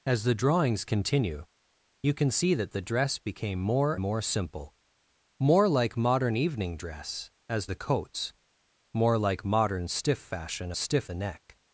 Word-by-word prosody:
As 125 -5 +1
the 125 +1 +4
drawings 130 - +2
continue 105 - 0 0.6
you 145 +1 +2
can 145 -2 +2
see 180 +8 +4
that - - -3
the 100 - -4
dress 125 +8 0
became 100 -2 -5
more 135 +10 +2
more 100 +4 -1
simple, 80 -8 -3 0.6
more 170 +10 +6
like 125 - +2
modern 120 -1 +2
evening 110 - -1
dress 75 -2 -8 0.2
as 110 -5 -2
the 95 - -5
coats, - - -3 0.6
more 115 0 +4
like 100 -3 0
modern 100 -3 +1
stiff - - 0
fashion 90 -1 -7
stiff 145 - 0
the 90 - -9
neck. 100 0 -8
110 Hz, 155 wpm, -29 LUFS, 95-135 Hz, 0.6 s, more